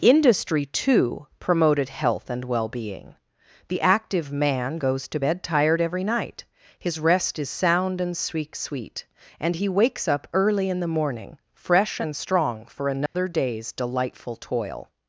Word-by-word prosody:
Industry, 240 - +6
too, 145 - +2
promoted 155 -6 +3
health 125 -3 -1
and 125 +1 -4
well 120 -3 -1
being. 110 -4 -8 0.5
The 180 - -3
active 185 -6 +2
man 140 0 0
goes 135 -4 -1
to 150 - -3
bed 160 +6 -1
tired 160 +1 +3
every 180 +2 -1
night; 230 +4 -2 0.3
his 170 -3 -3
rest 165 +1 +3
is 145 -3 -3
sound 180 +4 +1
and 175 -1 -2
sweet 155 -3 -3
sweet, 130 -7 -6 0.3
and 170 +3 0
he 200 +4 -1
wakes 200 0 +2
up 145 -1 0
early 195 0 +2
in 180 -1 -2
the 170 -2 -2
morning, 150 -2 -3 0.2
fresh 185 +4 +2
and 155 - -3
strong 145 -10 0
for 140 +4 -4
another 150 +7 -2
day's 120 -9 -2
delightful 125 -1 -4
toil. 115 -3 -5
155 Hz, 155 wpm, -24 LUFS, 130-180 Hz, 0.5 s, Industry